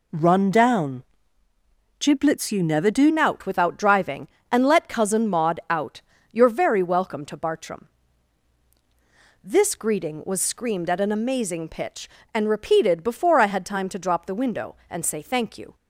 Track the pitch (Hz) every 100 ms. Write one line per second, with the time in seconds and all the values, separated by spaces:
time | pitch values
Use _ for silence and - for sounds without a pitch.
0 | _ 165 170 190 196 220 240 233 143 127
1 | - _ _ _ _ _ _ _ _ _
2 | - 285 294 - - 202 165 156 202 233
3 | 294 311 262 - - 190 175 - 202 202
4 | 175 139 131 _ _ 247 262 330 - 233
5 | 214 220 226 175 160 170 - 165 127 -
6 | _ _ _ 214 240 226 359 214 175 180
7 | 185 139 143 156 160 160 - 90 - _
8 | _ _ _ _ _ _ _ _ _ _
9 | _ _ _ _ 185 294 403 - 214 202
10 | 165 151 - 190 - - 240 190 170 175
11 | 202 208 233 262 202 170 160 - 143 -
12 | - - _ 220 214 214 - 415 220 170
13 | 175 233 349 302 208 196 180 202 190 196
14 | 180 170 - 190 262 151 107 - _ 175
15 | 156 160 - 247 226 - - _